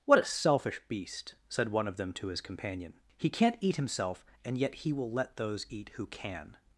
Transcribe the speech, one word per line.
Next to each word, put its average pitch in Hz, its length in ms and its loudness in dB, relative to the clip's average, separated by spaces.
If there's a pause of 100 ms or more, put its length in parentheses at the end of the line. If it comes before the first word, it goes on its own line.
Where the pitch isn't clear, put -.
"What 277 140 10
a - 60 6
selfish - 640 2
beast," - 480 -6 (140)
said 113 200 0
one 107 180 2
of 98 100 -6
them 95 160 -4
to - 140 -6
his 90 140 -4
companion; 90 520 -8 (240)
"he 160 120 0
can't 226 300 4
eat 190 160 2
himself 98 500 -2 (200)
and 127 120 -2
yet 131 180 0
he - 180 -2
will 127 180 -2
let 123 260 -2
those 107 320 -4
eat 104 260 -10
who 101 120 -6
can." 85 500 -10 (200)